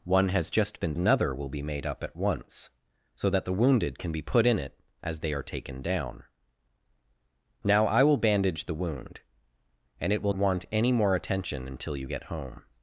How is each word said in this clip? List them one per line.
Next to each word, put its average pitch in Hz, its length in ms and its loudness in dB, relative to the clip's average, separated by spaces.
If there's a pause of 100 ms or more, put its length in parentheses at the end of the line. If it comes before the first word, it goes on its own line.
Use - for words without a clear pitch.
One 92 260 4
has 92 200 2
just - 300 0
been 78 160 0
another 87 420 2
will 69 140 -4
be 71 140 -4
made 73 240 -4
up 73 160 -4
at 69 120 -8
once, 87 540 -2 (460)
so - 140 0
that 92 160 2
the 92 80 -2
wounded 98 460 2
can 85 140 -4
be 78 80 -2
put 117 260 2
in 113 120 2
it 69 200 -8 (240)
as 80 180 -4
they 78 120 -2
are 69 100 -2
taken 65 380 -6
down. 67 420 -4 (1400)
Now 104 220 4
I 113 160 4
will 147 140 4
bandage 101 480 2
the 82 100 -4
wound, 76 460 -6 (760)
and 98 140 0
it 104 100 -2
will 101 120 2
want 95 360 0
any 113 220 2
more 104 240 2
attention 85 500 -4
until 67 300 -4
you 67 100 -6
get 67 180 -6
home." 73 400 -8 (200)